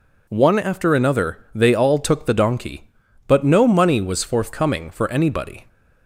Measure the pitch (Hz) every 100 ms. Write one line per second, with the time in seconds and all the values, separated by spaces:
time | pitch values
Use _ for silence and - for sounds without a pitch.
0 | _ _ _ 107 143 208 190 185 170 143
1 | 135 127 82 - _ 110 117 113 131 147
2 | - 151 - 110 110 123 - 69 - _
3 | _ _ - 139 139 175 247 180 180 123
4 | 95 92 - 120 107 - 156 92 82 -
5 | 110 131 160 - - - _ _ _ _